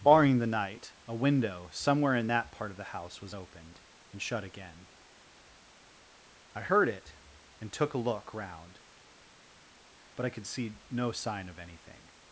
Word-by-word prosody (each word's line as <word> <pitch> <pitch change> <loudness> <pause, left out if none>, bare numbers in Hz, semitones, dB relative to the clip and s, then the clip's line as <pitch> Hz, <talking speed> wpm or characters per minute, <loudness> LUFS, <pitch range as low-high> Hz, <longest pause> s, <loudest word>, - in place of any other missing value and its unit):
"Barring 145 -3 +10
the 115 - +1
night 110 0 -3
a 115 - -7
window 115 -8 +2
somewhere 140 -1 +3
in 120 -2 +1
that 120 0 +1
part 105 -3 -7
of 95 - -16
the 100 - -9
house 90 -2 -10
was 100 0 -12
opened, 90 -3 -15 0.3
and 100 - -12
shut 115 -1 -2
again. 90 -2 -15 1.7
I - - -8
heard - - +6
it, - - -6 0.4
and 110 -2 -11
took 150 +6 0
a - - -1
look 115 -4 -3
round; 90 -5 -11 1.4
but 125 - -5
I 125 - +1
could 115 -5 -12
see 110 -3 -6
no 120 -1 -1
sign 100 -5 -5
of 90 - -16
anything." 85 -2 -18
110 Hz, 160 wpm, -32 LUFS, 95-120 Hz, 1.7 s, Barring